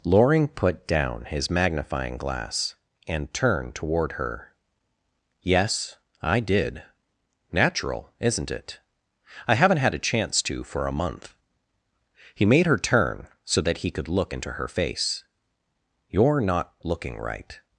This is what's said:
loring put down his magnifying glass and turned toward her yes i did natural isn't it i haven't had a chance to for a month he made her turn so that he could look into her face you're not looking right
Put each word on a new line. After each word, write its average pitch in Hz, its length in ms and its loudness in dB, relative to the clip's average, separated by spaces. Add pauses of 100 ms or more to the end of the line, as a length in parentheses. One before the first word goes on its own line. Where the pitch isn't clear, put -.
loring 127 440 6
put - 400 -2
down 64 380 0
his 71 240 -4
magnifying 73 680 -2
glass 64 580 -6 (320)
and 76 260 -4
turned 71 420 0
toward 80 400 -2
her 58 400 -8 (880)
yes 92 560 0 (240)
i 95 180 0
did 92 440 -2 (680)
natural 82 680 -2
isn't 117 320 -2
it - 280 -10 (680)
i 117 80 6
haven't 175 220 4
had 131 160 2
a 73 60 -6
chance - 440 -2
to 64 200 -4
for 69 220 -4
a 69 60 -2
month - 420 -4 (1000)
he 104 100 4
made 147 200 6
her 147 120 4
turn 62 500 0 (160)
so - 180 0
that 82 160 0
he 92 120 -2
could 76 180 -6
look 85 260 -2
into 67 220 -8
her 64 140 -6
face - 560 -4 (840)
you're 143 320 2
not 90 320 -2 (100)
looking 78 340 -4
right 55 420 -10 (200)